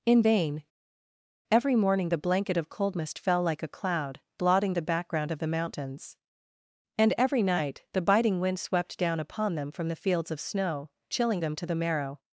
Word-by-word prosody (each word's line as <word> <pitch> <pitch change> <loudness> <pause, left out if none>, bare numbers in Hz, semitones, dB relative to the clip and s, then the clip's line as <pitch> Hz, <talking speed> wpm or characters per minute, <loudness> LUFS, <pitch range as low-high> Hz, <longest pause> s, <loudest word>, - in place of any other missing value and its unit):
In 235 0 +7
vain; 165 -10 +2 0.9
every 245 +3 +5
morning 195 -4 +3
the 170 -1 +1
blanket 185 +3 0
of 165 -2 -1
cold 200 0 -2
mist 155 -3 -4
fell 180 -1 +1
like 160 -2 -1
a 160 - -4
cloud, 155 -5 -3 0.2
blotting 185 +2 +3
the 175 -2 -1
background 165 -2 -2
of 165 - -3
the 160 - -3
mountains, 155 -4 -5 0.8
and 220 0 +6
every 255 -2 +3
night 155 -7 -1
the 190 - 0
biting 200 +1 +4
wind 185 0 0
swept 180 -1 -2
down 170 -3 0
upon 205 +5 -2
them 145 -2 -4
from 165 +2 -5
the 165 - -2
fields 170 -1 -1
of 155 - -5
snow, 160 -8 -3 0.2
chilling 235 -5 +1
them 160 -3 -2
to 170 - -6
the 170 -1 -1
marrow. 155 -4 -2
175 Hz, 190 wpm, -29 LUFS, 160-195 Hz, 0.9 s, In